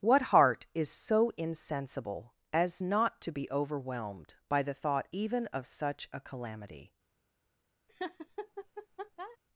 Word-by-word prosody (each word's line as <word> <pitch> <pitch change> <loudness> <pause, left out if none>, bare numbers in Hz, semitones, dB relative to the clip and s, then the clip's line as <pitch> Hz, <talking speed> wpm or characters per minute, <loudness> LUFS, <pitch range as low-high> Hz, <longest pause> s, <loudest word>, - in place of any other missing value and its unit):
What 255 +5 +5
heart - - +8
is 160 -3 +1
so 225 +1 +4
insensible 140 - -3 0.2
as 170 +3 +3
not 205 +5 +1
to 170 - -4
be 140 -1 -6
overwhelmed 130 - -4
by 145 -1 +2
the 140 0 -4
thought 140 0 -2
even 220 +5 -2
of 135 -8 -5
such 145 -1 -2
a 140 - -8
calamity? 110 -6 -11
145 Hz, 115 wpm, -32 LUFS, 135-180 Hz, 0.2 s, heart